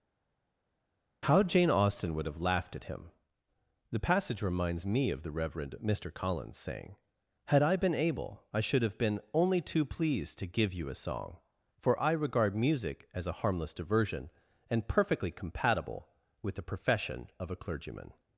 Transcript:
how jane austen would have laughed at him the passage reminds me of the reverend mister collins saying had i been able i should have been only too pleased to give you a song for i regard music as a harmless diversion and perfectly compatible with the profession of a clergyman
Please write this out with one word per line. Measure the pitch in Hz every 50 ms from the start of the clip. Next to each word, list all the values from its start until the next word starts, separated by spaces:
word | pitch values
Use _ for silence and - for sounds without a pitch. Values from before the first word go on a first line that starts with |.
| _ _ _ _ _ _ _ _ _ _ _ _ _ _ _ _ _ _ _ _ _ _ _ _ -
how | - 143 185
jane | 208 175 - 180 180 165
austen | 110 95 101 101 - - - 87 80
would | 78 76
have | 78 73 80
laughed | 85 90 92 87 82 - -
at | - -
him | - 90 - - 85 _ _ _ _ _ _ _ _ _ _ _ _ _ _ _ _
the | - 110 -
passage | - 175 196 - - 120 98
reminds | 107 92 90 90 87 87 85 85 87
me | 98 104 131 139 101
of | 71 67
the | 73 80
reverend | 73 80 80 76 - 78 73 69 - -
mister | - 107 104 - - 85
collins | - - - 92 90 78 55 55 - -
saying | - - 64 52 50 - 104 _ _ _ _ _ _ _ _ _ _
had | - 147 143
i | 143 156 190 180
been | 190 185 151
able | 117 151 170 143 90 62 - 98 - _ _
i | - 107
should | 110 - - 131
have | 117 107 - -
been | 120 107 104 101 - _
only | - 156 175 185 185 180
too | - - - 165 147
pleased | 131 - - 165 160 139 98 73 - - -
to | 98 87 - 113
give | 110 98 92
you | 90 78 67
a | 65 -
song | - 87 67 55 50 50 - - _ _ _ _ _ _ _ _
for | - 127 120 -
i | 135 151
regard | 165 156 151 131 - 123 110 101 98
music | 110 117 143 160 127 110 78 69 _ - _ -
as | 95 85
a | 87 85 -
harmless | - 104 92 85 80 -
diversion | - - 82 80 107 110 110 - - 69 65 - _ _ _ _ _ _ _ _
and | 120 117 107
perfectly | - - 214 202 - 156 - - 90
compatible | - - 104 82 - - - 123 110 87 73 65 53 50 - _ _ _ _ _ _ _
with | - 101 92
the | - 80 -
profession | - - _ - 117 101 - - 64 62 60 - _ _
of | 92 82
a | 90
clergyman | - - - 82 71 - - 57 50 50 50 - _ _ _ _